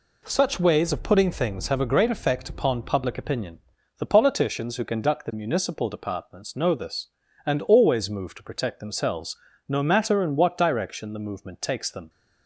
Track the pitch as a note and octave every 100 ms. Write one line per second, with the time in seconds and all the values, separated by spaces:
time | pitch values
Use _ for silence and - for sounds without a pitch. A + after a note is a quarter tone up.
0 | _ _ - - C4+ - F3 D3+ E3 C#3+
1 | - G3 F#3+ - A2+ F#2+ - C3 B2+ C#3+
2 | A#3 A#3 - B2+ - - E3+ A#2+ - C#3
3 | B2+ A#2+ - B2+ F2+ E2 _ _ _ _
4 | - D#3 C4+ - B2+ - A#2 A#2 A2 A2+
5 | C3 D3+ - A2 G#2+ E3+ - - A2+ -
6 | - F2+ - F#2 F#2+ - E3+ C#3 E2+ -
7 | - _ _ _ - D3 - A#3 G3 A#2+
8 | F#2+ G2+ F2+ - - A2 B2 - G#2+ -
9 | C3 E2+ E2 - _ _ - C#3 C#3+ G3+
10 | - G3+ F3 C#3+ E3+ E3+ E3+ B2 F#2 -
11 | G#2+ G#2+ G#2 G2+ F#2+ F2 - B2+ - G2
12 | E2 _ _ _